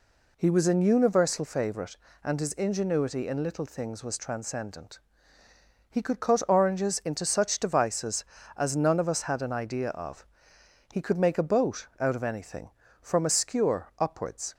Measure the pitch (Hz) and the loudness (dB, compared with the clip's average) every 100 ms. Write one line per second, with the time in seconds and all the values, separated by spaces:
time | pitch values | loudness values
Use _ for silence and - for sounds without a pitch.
0 | _ _ _ _ 170 175 170 180 185 240 | _ _ _ _ 2 4 4 4 6 6
1 | 240 185 170 - 151 143 110 107 90 - | 6 4 2 0 -4 -2 -2 -4 -8 -12
2 | _ _ 135 147 151 - 196 196 190 160 | _ _ -4 -2 -2 -2 -2 -2 0 0
3 | 135 131 104 139 160 - 147 - 113 110 | 0 -2 -4 -2 -4 -6 -8 -6 -8 -8
4 | 120 - - 113 110 123 107 85 80 - | -8 -8 -6 -8 -6 -6 -8 -12 -18 -20
5 | _ _ _ _ - _ _ _ _ 240 | _ _ _ _ -20 _ _ _ _ -6
6 | 220 254 - 233 - 185 190 185 202 190 | -4 -4 2 2 4 4 4 2 -2 -2
7 | 165 151 175 - 208 - 196 151 117 - | -6 -4 -2 0 0 -2 0 2 0 -2
8 | 117 - - - - - 143 143 151 165 | -6 -6 -10 -20 -20 -4 -2 2 2 2
9 | 170 160 - 131 127 120 113 127 123 - | 0 -2 -2 -4 -2 -4 -4 -4 -4 -6
10 | 82 69 - _ _ _ _ _ _ 185 | -10 -12 -20 _ _ _ _ _ _ -6
11 | - 175 180 170 156 220 214 - - _ | 0 2 2 2 2 2 2 -4 -16 _
12 | 135 123 120 110 - - - _ _ _ | -2 0 -2 -4 -8 -12 -14 _ _ _
13 | - 170 160 - - 247 190 101 - _ | -2 0 2 0 0 0 2 2 -4 _
14 | 156 - 76 - - | -4 -2 -8 -8 -12